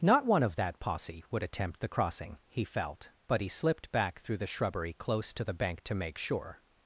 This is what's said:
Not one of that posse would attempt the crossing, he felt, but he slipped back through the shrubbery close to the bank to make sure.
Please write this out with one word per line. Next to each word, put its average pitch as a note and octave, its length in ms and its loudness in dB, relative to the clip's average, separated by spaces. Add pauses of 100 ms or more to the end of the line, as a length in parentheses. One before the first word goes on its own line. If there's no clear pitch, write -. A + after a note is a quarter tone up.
Not B3+ 220 8
one G#3 160 6
of G#2+ 140 2
that F#2 240 -2
posse E2 500 -4
would G#2+ 140 -2
attempt F2+ 360 -2
the A2+ 80 -4
crossing, F#2+ 520 -2 (100)
he A#2 140 -2
felt, - 480 -6 (160)
but A2+ 120 0
he G2+ 80 -2
slipped - 440 -2
back G2 280 0
through A2 180 -4
the F#2+ 100 -4
shrubbery F2 460 -2
close - 400 -2
to - 100 -4
the G2+ 100 -2
bank F2 300 -2
to - 100 -4
make F2 240 -4
sure. - 440 -4 (240)